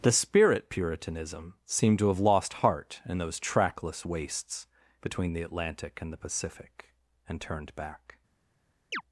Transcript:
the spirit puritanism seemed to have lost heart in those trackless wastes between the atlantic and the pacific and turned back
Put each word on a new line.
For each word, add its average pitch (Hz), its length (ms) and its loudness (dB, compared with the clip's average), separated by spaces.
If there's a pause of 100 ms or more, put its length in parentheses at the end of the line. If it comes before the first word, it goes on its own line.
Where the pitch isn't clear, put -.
the 123 80 6
spirit - 600 4
puritanism 82 840 -6 (100)
seemed 107 340 4
to 104 80 4
have 95 140 2
lost 101 440 4
heart 82 400 0
in 90 120 -4
those 82 200 -4
trackless - 680 0
wastes - 640 -8 (340)
between 87 320 -2
the 85 80 -4
atlantic 82 600 -6
and 80 100 -6
the 80 60 -10
pacific - 760 -10 (360)
and 82 120 -6
turned 76 360 -8
back 76 400 -12 (960)